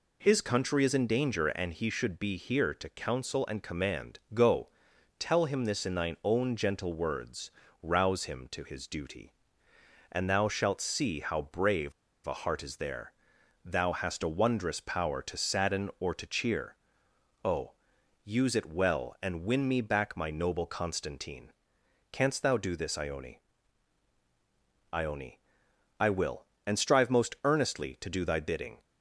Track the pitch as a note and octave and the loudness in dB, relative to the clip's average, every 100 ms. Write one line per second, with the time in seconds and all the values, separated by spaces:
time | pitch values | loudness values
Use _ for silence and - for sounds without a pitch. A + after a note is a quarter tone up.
0 | _ _ G3+ - - A#2+ C3 D3 C3+ C3+ | _ _ 4 4 4 0 2 2 4 2
1 | A#2+ A2+ D3 F#2 D2+ - F2+ E2+ A2 - | 2 2 2 2 0 0 -4 -2 -4 0
2 | A#2 E2+ G#2 F2+ - C3 F#2 D2 - - | -2 -2 -4 -4 -2 0 0 -2 -12 -6
3 | - B2 - C3+ - G#2+ - F2 F#2+ D#2 | -2 -2 -2 -2 -2 -4 -6 -2 0 -2
4 | A#1+ - _ G#2+ A#2+ - - _ _ _ | -8 -16 _ 6 6 6 -2 _ _ _
5 | _ _ - E3+ D#3+ C3+ A#2 G#2 G2 F2+ | _ _ 2 2 2 0 0 0 0 0
6 | E2+ D#2 G2+ A#2 B2+ A2+ G2+ G2 F#2 E2 | -2 -2 2 2 2 0 0 0 -4 0
7 | E2 C#2 A#1+ A#1+ - - - _ D#2+ F2 | -2 -2 -6 -12 -14 -16 -20 _ 2 4
8 | F#2+ F#2+ - C2+ B1+ - C#2+ C2+ - D#2 | 4 2 -4 -8 -10 -12 -10 -10 -8 -8
9 | C#2 B1+ G#1 _ _ _ _ - - - | -8 -14 -18 _ _ _ _ -20 -20 -20
10 | - F2+ F#2 G2 G#2 - G#2 F#2+ - - | -6 -2 2 2 2 2 0 0 -2 0
11 | C3+ D2+ - D#2 C#2+ - G2 F#2 C#2+ - | 0 -2 -2 -4 -4 0 2 2 -2 -10
12 | _ _ - C3+ F2+ D#2 C#2+ - D2 B1 | _ _ -8 -4 -2 -4 -6 -8 -6 -6
13 | A1 _ _ _ _ _ F2 F#2 F2+ E2+ | -12 _ _ _ _ _ -4 0 2 0
14 | F2+ - E2 D#2+ A2+ A2+ F2 - - F2+ | -4 -2 -4 2 2 2 -2 -4 -6 -2
15 | E2+ C2+ - - - G2+ G2 G2 G2 - | -2 -2 -6 -4 -2 2 2 0 -2 -2
16 | F#2 E2 - - A#2+ F2 A#1+ - _ _ | -4 -2 -6 -2 0 -2 -4 -16 _ _
17 | _ _ _ _ G2+ D#2 B1 _ _ _ | _ _ _ _ -2 0 -4 _ _ _
18 | _ _ G#2 A2+ C3 A2 D#2 E2 F#2 D2+ | _ _ -4 2 2 2 -2 2 4 2
19 | B1 - F#2+ E2+ F2+ C3 C3+ B2+ A2 G#2 | -2 -6 -4 -2 0 0 2 0 2 0
20 | G#2 - D#2 D#2 F2 E2+ E2 - E2+ - | 0 -4 -4 0 0 0 -4 -4 -4 -4
21 | D#2+ C#2+ - C2 A#1+ _ _ _ _ _ | -8 -10 -12 -12 -16 _ _ _ _ _
22 | _ - C3+ - C#3+ B2 F#2+ E2+ D#2+ - | _ 0 0 2 2 2 0 -4 -4 -4
23 | D2 C#2 B1+ - _ _ _ _ _ _ | -6 -6 -10 -16 _ _ _ _ _ _
24 | _ _ _ _ _ _ _ _ _ E2 | _ _ _ _ _ _ _ _ _ -4
25 | D#2 D2 C2+ - _ _ _ _ _ _ | -4 -6 -12 -16 _ _ _ _ _ _
26 | G#2+ F#2 D2+ - _ _ - G#2 - C3+ | 2 2 0 -2 _ _ -4 -2 4 4
27 | B2 B2 A2+ - C#3+ D#3 B2+ - C2+ B1+ | 6 4 2 0 2 2 2 -2 -8 -6
28 | F#2 F2+ E2+ D#2+ D#2 D#2+ B1 A1+ _ _ | -4 -2 0 0 0 -4 -6 -12 _ _